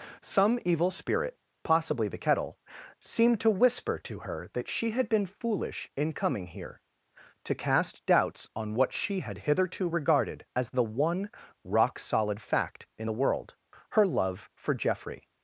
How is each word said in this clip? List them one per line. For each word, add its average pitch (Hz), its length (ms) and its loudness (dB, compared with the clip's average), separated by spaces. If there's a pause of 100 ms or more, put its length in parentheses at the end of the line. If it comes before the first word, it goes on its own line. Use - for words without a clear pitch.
(200)
Some 220 440 2
evil 175 240 2
spirit, 95 480 -2 (260)
possibly 156 440 2
the 101 100 -6
kettle, 95 400 0 (420)
seemed 233 420 2
to 220 100 4
whisper 185 480 2
to - 200 -8
her 87 340 -6
that 123 140 -2
she - 240 -2
had 226 180 -2
been 208 160 2
foolish 165 720 -4
in 151 180 0
coming 117 340 -2
here, 85 340 -10 (640)
to 143 120 -2
cast 143 500 0
doubts 120 500 2
on 107 200 -4
what 127 180 2
she - 260 -2
had 107 200 -6
hitherto 175 480 0
regarded 139 580 0 (100)
as 127 140 0
the 127 140 0
one 160 460 -2 (340)
rock 110 360 2
solid 107 400 0
fact - 480 -2 (100)
in 113 120 -4
the 110 80 -2
world, 107 420 -2 (360)
her 214 140 6
love 95 500 -2
for - 180 -2
Geoffrey. 104 540 -4 (160)